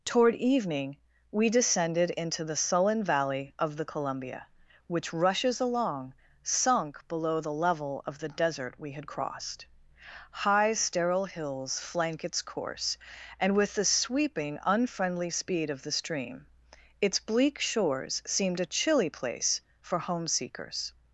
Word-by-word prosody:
Toward 235 -1 +6
evening 170 - 0 0.3
we 220 +2 +3
descended 175 -8 +4
into 165 0 -3
the 155 -1 -5
sullen 195 +8 +3
valley 140 -5 0
of 155 -2 -1
the 160 - -4
Columbia, 135 -4 -6 0.4
which 170 0 -3
rushes 190 +8 +2
along, 220 - -2 0.3
sunk 235 - +2
below 160 -1 -1
the 155 -2 -5
level 150 -4 -1
of 155 -3 -7
the 155 +1 -7
desert 145 -5 -2
we 150 -3 -10
had 150 0 -12
crossed. - - -7 0.6
High 210 +1 +4
sterile 180 -3 +1
hills 140 -7 -5
flank 165 -2 -3
its 175 - -1
course, - - -4 0.4
and 190 +1 +3
with 205 0 +3
the 205 - +1
sweeping, 180 - +2
unfriendly 185 -4 +1
speed 170 -1 -1
of 140 -3 -6
the 150 - -8
stream, 140 -3 -3 0.6
its 200 -2 +3
bleak 255 +6 +2
shores 140 - 0
seemed 185 -3 +1
a 180 - -3
chilly 315 -1 +3
place - - 0 0.2
for - - -2
home 170 -2 -4
seekers. 125 - -2
170 Hz, 140 wpm, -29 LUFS, 150-205 Hz, 0.6 s, Toward